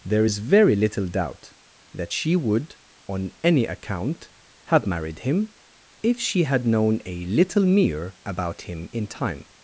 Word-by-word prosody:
There 105 +3 +3
is 105 -2 +2
very 195 - +6
little 100 -2 0
doubt - - -5 0.4
that - - -6
she 160 +3 +1
would 130 -2 0 0.3
on 95 -1 -5
any 165 -8 +5
account - - -6 0.4
have - - +4
married 80 -3 -4
him 185 +12 0 0.5
if 240 +2 +2
she 190 -6 +2
had 135 -4 0
known 110 -1 +2
a 90 -1 -8
little 180 - +3
mere 95 - +2
about 90 -3 -5
him 85 -1 -10
in 115 -3 -4
time. - - -6
110 Hz, 155 wpm, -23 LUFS, -, 0.5 s, very